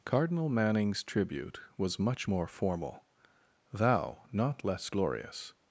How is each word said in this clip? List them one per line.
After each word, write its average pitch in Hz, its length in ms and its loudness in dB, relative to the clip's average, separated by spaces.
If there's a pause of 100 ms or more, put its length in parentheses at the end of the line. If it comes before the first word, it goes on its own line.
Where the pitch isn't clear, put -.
Cardinal 160 460 2
Manning's 107 540 2
tribute - 560 -2 (180)
was 92 220 -2
much 117 280 0
more 90 220 0
formal 85 580 -2 (680)
thou 107 600 2
not 117 320 0
less 95 260 -2
glorious. 71 680 -2 (180)